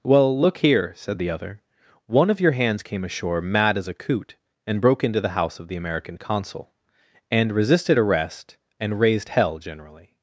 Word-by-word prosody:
"Well, 135 0 +5
look 180 +4 +3
here," 140 - +3
said 100 - -7
the 90 - -3
other, 95 +5 -8 0.4
"one 135 - +4
of 215 -2 +1
your 170 -4 +4
hands 120 -5 0
came 100 -2 -7
ashore 85 -1 -4
mad 105 +3 +2
as 95 -2 -6
a 90 - -7
coot - - -5 0.3
and 105 -1 -3
broke 130 +3 +4
into 110 -4 0
the 105 - -2
house 85 -2 -3
of 85 - -14
the 90 - -8
American 85 0 -7
Consul, 105 +1 -6 0.6
and 115 -1 +2
resisted 125 +9 +3
arrest 85 -8 -1 0.2
and 105 -1 -4
raised 110 -2 +2
hell 80 0 +1
generally. 75 0 -17
105 Hz, 190 wpm, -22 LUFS, 85-120 Hz, 0.6 s, Well